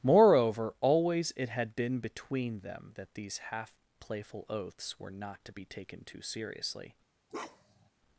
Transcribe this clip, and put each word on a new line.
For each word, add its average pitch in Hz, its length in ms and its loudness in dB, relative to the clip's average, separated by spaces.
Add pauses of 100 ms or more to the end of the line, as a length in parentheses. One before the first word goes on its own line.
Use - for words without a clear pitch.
Moreover, 127 760 8
always 165 540 2
it 127 140 -2
had 113 260 -4
been 123 240 0
between 117 600 -6
them 92 340 -14
that 95 180 -14
these 104 260 -10 (100)
half 110 220 -8 (280)
playful 104 500 -10
oaths - 500 -8
were 98 120 -12
not 98 340 -12
to - 80 -16
be 98 120 -14
taken 95 380 -14
too - 180 -16
seriously. - 760 -10 (1200)